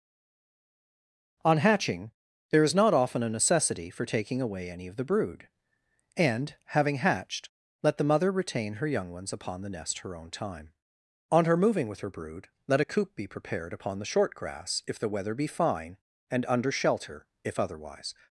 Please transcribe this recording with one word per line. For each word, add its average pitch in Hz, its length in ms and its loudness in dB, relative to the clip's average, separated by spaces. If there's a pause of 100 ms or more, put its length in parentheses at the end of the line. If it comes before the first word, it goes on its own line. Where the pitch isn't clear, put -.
(1400)
On 160 140 6
hatching, 120 520 2 (400)
there 156 140 6
is 151 100 2
not 202 200 6
often 127 280 2
a 113 60 0
necessity 110 640 0
for - 140 -6
taking 120 360 -2
away 95 300 -4
any 90 160 -10
of 95 100 -10
the 127 80 -4
brood; 139 420 -2 (720)
and, 135 480 0
having 147 320 2
hatched, 127 520 -2 (320)
let 151 160 4
the 151 80 0
mother 156 280 4
retain 117 420 -4
her 151 140 -4
young 95 240 -2
ones 90 200 -10
upon 92 280 -8
the 101 80 -8
nest 85 300 -6
her 90 180 -10
own 82 140 -14
time. 82 420 -10 (580)
On 165 140 6
her 170 120 4
moving 190 300 2
with 101 140 -8
her 101 100 -4
brood, 80 380 -10 (180)
let 135 140 4
a 147 40 4
coop - 340 -2
be 98 120 -8
prepared 92 460 -6
upon 98 260 -6
the 107 60 -8
short - 280 2
grass, - 540 -8
if - 100 -6
the 110 120 -2
weather 104 240 -4
be 147 140 -4
fine, 92 500 -2 (320)
and 123 180 0
under 127 240 2
shelter, 110 560 -2 (160)
if - 160 -4
otherwise." 78 540 -6 (260)